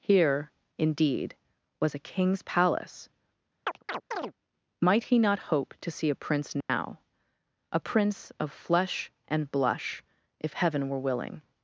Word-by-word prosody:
Here, 150 -7 +5 0.3
indeed, 155 -3 +2 0.4
was 155 -1 +2
a 145 0 -9
king's 185 0 +1
palace. 175 -1 +1 1.7
Might 190 +6 +5
he 245 - +5
not 205 -5 +3
hope 145 -4 +1
to 170 - -4
see 155 -1 0
a - - +1
prince 145 +1 -2
now 140 - -2 0.7
a - - +3
prince 205 -3 +1
of 150 - -3
flesh 180 +2 +1 0.2
and 155 -2 -1
blush, 135 -3 0 0.4
if 155 -1 -4
Heaven 150 -6 +1
were 135 0 -2
willing? 130 +2 -3
155 Hz, 130 wpm, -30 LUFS, 145-185 Hz, 1.7 s, Here